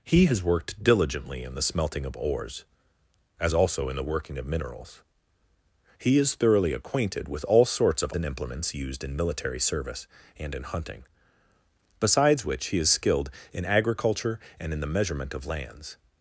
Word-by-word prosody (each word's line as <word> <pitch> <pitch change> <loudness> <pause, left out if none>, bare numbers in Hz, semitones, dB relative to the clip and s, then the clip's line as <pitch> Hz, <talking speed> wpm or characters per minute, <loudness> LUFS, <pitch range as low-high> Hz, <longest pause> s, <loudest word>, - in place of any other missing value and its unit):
He 175 +3 +7
has 120 - +1
worked 85 +4 -1
diligently 70 - +2
in 65 0 -11
the 65 - -7
smelting 70 -1 -1
of 65 - -9
ores - - -5 0.7
as - - 0
also - - +2
in 65 - -6
the 65 - -4
working 80 -1 -5
of 65 - -9
minerals; 80 +1 -7 1.0
he 130 +3 +4
is 140 -1 +4
thoroughly 105 -6 +4
acquainted - - -3
with 70 +1 -7
all 120 +2 +8
sorts - - +2
of - - -3
and - - -2
implements 75 +7 -5
used 65 -1 -7
in 70 +1 -7
military 85 -6 -3
service - - -1 0.3
and 75 -2 -8
in - - -8
hunting, 85 - -8 1.0
besides 140 +4 +5
which - - -3
he 95 - -1
is 80 - +3
skilled 70 0 +4 0.2
in 90 - -6
agriculture 110 +2 +1 0.2
and 80 -1 -6
in 75 - -4
the 70 - -4
measurement 75 -6 -2
of 65 +2 -9
lands. 75 -5 -8
80 Hz, 170 wpm, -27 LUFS, 70-110 Hz, 1.0 s, all